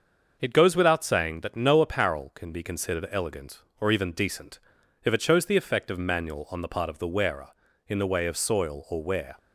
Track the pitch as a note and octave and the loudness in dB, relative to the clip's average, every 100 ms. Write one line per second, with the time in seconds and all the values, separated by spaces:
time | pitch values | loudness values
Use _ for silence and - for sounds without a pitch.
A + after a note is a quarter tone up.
0 | _ _ _ _ C3 D3+ F3+ E3+ E3+ D#3+ | _ _ _ _ 2 6 6 6 4 4
1 | - G2 D#2+ E2 G#2 A2+ B2+ D#3 D3+ - | 2 0 0 -4 -8 0 4 4 4 2
2 | G2+ D#2 C#2 - E2+ E2 E2+ E2+ - E2+ | 2 0 -6 -12 -8 -8 -6 -6 -4 -4
3 | F2 G2+ E2+ C#2+ C#2 - _ _ G#2+ G#2+ | -2 -4 -4 -8 -14 -18 _ _ 2 2
4 | F#2 E2 G2 - - - _ _ _ _ | 0 -2 -4 -4 -14 -20 _ _ _ _
5 | A#2+ A2+ - E3+ - G3 - A2 - F2+ | -2 0 2 2 4 -2 0 -4 -2 -4
6 | F2+ F2 D#2+ D2 D2+ F2+ E2 F#2 E2 E2 | -2 -2 -2 -8 -8 -8 -6 -4 -4 -4
7 | F2 F#2+ F#2+ C#2+ C2+ _ _ _ _ G#2 | -4 0 0 -2 -14 _ _ _ _ -2
8 | G2 F#2 E2+ D#2+ - G#2+ E2 D2 - E2 | 0 0 -2 -2 0 0 0 -6 -6 -6
9 | D#2 F#2 C#2 - _ | -2 -4 -4 -16 _